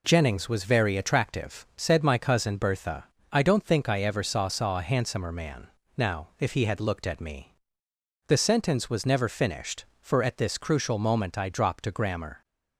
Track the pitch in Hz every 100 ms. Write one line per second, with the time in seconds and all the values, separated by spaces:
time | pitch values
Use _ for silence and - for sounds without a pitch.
0 | - 170 139 98 - 113 95 120 107 95
1 | - 135 - - - - - - - 165
2 | 147 120 - 120 - 101 101 95 - 71
3 | - _ _ 143 139 202 - 160 127 101
4 | 104 104 95 113 95 - 107 90 85 127
5 | 113 - 87 85 78 64 - _ _ -
6 | 110 80 76 _ 135 143 110 101 107 98
7 | 95 82 78 69 - _ _ _ _ _
8 | _ _ - 143 - 226 - 131 - 113
9 | 131 135 120 - 120 71 - - - _
10 | - 135 120 - 110 - - 151 - 107
11 | 110 113 95 104 95 90 101 - 110 -
12 | 104 87 76 - _ _ _